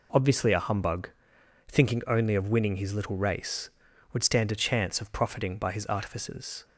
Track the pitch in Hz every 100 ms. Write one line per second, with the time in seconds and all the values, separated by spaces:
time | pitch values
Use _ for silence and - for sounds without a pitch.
0 | _ 139 135 131 117 90 - 104 87 85
1 | - _ _ _ _ _ - - 120 117
2 | - 113 110 101 98 113 107 95 98 104
3 | - 95 101 87 - - - _ _ _
4 | _ 120 - 120 107 107 - 120 90 -
5 | - - 117 - 98 98 95 101 101 101
6 | - - - - - - -